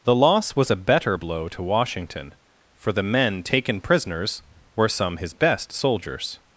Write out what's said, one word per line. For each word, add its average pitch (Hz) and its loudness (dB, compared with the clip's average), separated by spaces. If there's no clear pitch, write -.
The 123 4
loss 165 4
was 135 2
a 107 4
better 104 2
blow 82 -4
to - -10
Washington, 90 -4
for - -2
the 95 0
men 104 0
taken 123 -2
prisoners 95 -2
were 110 4
some 92 -2
his 87 -8
best - 0
soldiers. - -4